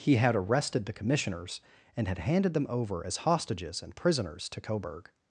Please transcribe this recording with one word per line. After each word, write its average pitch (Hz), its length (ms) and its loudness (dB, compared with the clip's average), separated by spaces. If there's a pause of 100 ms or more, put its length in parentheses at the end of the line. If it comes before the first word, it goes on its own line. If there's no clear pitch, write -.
He 143 140 6
had 117 200 6
arrested 107 520 0
the 110 60 -8
commissioners, 92 680 -2 (340)
and 113 120 0
had 92 100 -2
handed 165 380 2
them 147 120 4
over 104 380 -2
as 90 120 -4
hostages 90 680 0
and - 120 -14
prisoners 113 540 -2
to - 100 -10
Coburg. 92 520 -6 (180)